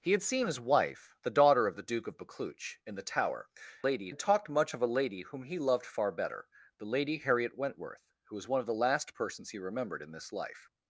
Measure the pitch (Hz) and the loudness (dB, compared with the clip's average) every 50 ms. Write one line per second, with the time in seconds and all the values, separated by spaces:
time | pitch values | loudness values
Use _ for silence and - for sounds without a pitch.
0 | _ 170 196 196 190 - 262 262 247 196 147 123 117 120 143 131 87 71 67 - | _ 2 2 2 2 0 0 0 0 0 -2 -4 2 4 4 4 4 2 -4 -10
1 | - - _ _ _ 123 107 143 143 143 139 123 113 101 82 101 92 - 120 117 | -18 -20 _ _ _ 2 6 8 8 10 8 8 4 2 0 -4 -6 -4 -4 -2
2 | 110 107 - - 90 - - - 127 80 - _ - - - _ _ 110 104 95 | -2 -6 -10 -10 -16 -14 -8 -6 -6 -6 -6 _ -12 -12 -12 _ _ -10 -10 -8
3 | - - - 143 110 82 64 58 - _ _ - - - - - - 135 139 110 | -8 -2 0 0 0 0 -2 -4 -8 _ _ -20 -20 -20 -12 -2 0 0 0 0
4 | 95 185 165 - - - 202 208 208 - 147 147 156 - - 120 123 120 117 131 | -4 -8 -8 -4 2 4 4 4 2 0 2 2 2 2 0 0 0 2 2 2
5 | 139 120 98 90 90 - - 135 127 131 180 175 143 131 127 120 - - - - | 0 0 -2 -6 -10 -10 -12 -12 -10 -8 -6 -2 2 2 2 2 0 -6 -4 -2
6 | 104 101 92 92 92 78 55 50 - _ _ - - _ _ _ 107 104 120 139 | -2 0 0 -2 -4 -4 -4 -8 -12 _ _ -20 -20 _ _ _ -6 -2 -2 0
7 | 147 143 156 151 143 139 123 120 120 117 - 113 135 139 - - 82 71 - - | 0 -2 -4 -4 2 2 4 4 4 -2 -2 -4 -4 -4 -4 -6 -10 -10 -10 -14
8 | _ _ _ _ _ _ 107 101 92 104 131 131 117 113 113 107 120 127 139 151 | _ _ _ _ _ _ -10 -8 -4 -2 -2 0 0 0 0 2 4 2 2 0
9 | - - _ - 117 95 - - - - - 101 92 92 104 127 123 101 82 73 | -2 -8 _ -4 -4 -4 -4 -10 -12 -10 -10 -8 -8 -6 -4 -4 -4 -4 -6 -10
10 | 76 76 80 78 - - - - 78 - - - - _ _ _ _ | -10 -12 -12 -12 -12 -8 -6 -6 -6 -6 -10 -16 -20 _ _ _ _